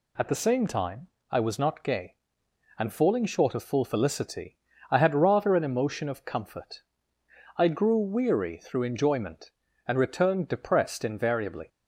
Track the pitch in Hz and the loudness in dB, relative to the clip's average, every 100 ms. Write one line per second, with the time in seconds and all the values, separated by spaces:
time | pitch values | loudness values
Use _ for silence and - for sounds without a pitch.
0 | _ - - 139 220 254 220 110 90 107 | _ -6 -4 0 2 2 0 -2 -4 -6
1 | 175 _ _ 131 113 107 147 - - 110 | -18 _ _ -2 0 0 -2 -2 -4 -4
2 | 90 _ _ _ _ _ _ - 110 - | -6 _ _ _ _ _ _ -6 -6 2
3 | 160 240 214 - 139 117 - 139 123 107 | 2 2 -2 0 0 0 -2 -2 0 0
4 | 139 - - - 85 _ _ _ - 131 | 0 -2 -8 -8 -12 _ _ _ -2 4
5 | 156 143 185 208 202 185 151 123 143 - | 4 4 4 4 4 2 2 0 -2 -4
6 | 147 131 - 120 101 87 - - _ _ | -8 -8 -6 -8 -8 -14 -14 -20 _ _
7 | _ _ _ - - - 175 147 214 226 | _ _ _ -20 -12 0 0 4 2 2
8 | 202 214 254 135 87 85 - 131 123 120 | 0 -2 0 0 0 -8 -6 -2 -2 2
9 | 143 139 95 78 - _ _ _ - 127 | 2 2 -4 -10 -20 _ _ _ -2 2
10 | 127 - 185 190 175 123 - 175 - - | 0 2 2 2 -2 -4 2 2 2 -4
11 | 120 107 117 117 101 78 82 _ | -6 -2 -2 0 -4 -8 -14 _